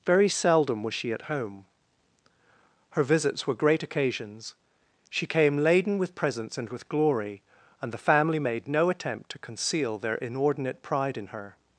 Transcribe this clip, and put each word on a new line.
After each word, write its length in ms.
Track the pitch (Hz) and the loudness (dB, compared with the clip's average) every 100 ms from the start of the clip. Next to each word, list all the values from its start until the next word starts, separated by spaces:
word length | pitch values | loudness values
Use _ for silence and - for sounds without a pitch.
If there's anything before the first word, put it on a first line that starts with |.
Very 240 | - 180 202 | 4 4 4
seldom 540 | - 180 165 135 110 | 2 4 4 4 -2
was 100 | 113 | -4
she 180 | - 123 | -4 -4
at 120 | 110 | -6
home. 420 | - 147 107 98 95 _ _ _ _ _ _ _ _ _ _ _ _ | -4 -6 -6 -10 -20 _ _ _ _ _ _ _ _ _ _ _ _
Her 140 | - | -2
visits 420 | 131 156 143 - - | 4 4 2 -2 -4
were 80 | |
great 280 | - 151 160 | 2 2 2
occasions. 720 | - 151 135 - 107 110 - _ _ _ _ _ _ | -2 -2 -2 -2 -10 -14 -16 _ _ _ _ _ _
She 160 | - 180 | -8 0
came 320 | 165 147 143 | 4 4 4
laden 400 | 151 180 190 202 | 4 4 2 -2
with 180 | 185 - | -2 -2
presents 420 | 151 117 113 - | -2 -2 -8 -8
and 120 | 113 | -8
with 180 | 120 - | -10 -4
glory, 540 | 151 151 120 104 101 _ _ _ _ | 2 2 2 -2 -10 _ _ _ _
and 100 | 123 | -8
the 60 | 110 | -4
family 420 | - 151 160 160 | 4 4 4 0
made 280 | 135 117 139 | -2 -4 -2
no 220 | 147 175 | 0 2
attempt 400 | 180 147 110 - | 0 -6 -8 -10
to 80 | - | -14
conceal 600 | - 110 - - 123 107 | -12 -8 -4 -2 -2 -2
their 180 | 113 113 | -4 -4
inordinate 680 | 123 131 147 143 131 131 | -4 0 0 0 -4 -6
pride 360 | - 143 135 123 | -4 -2 -2 -4
in 100 | 98 | -10
her. 280 | 110 101 _ _ | -12 -12 _ _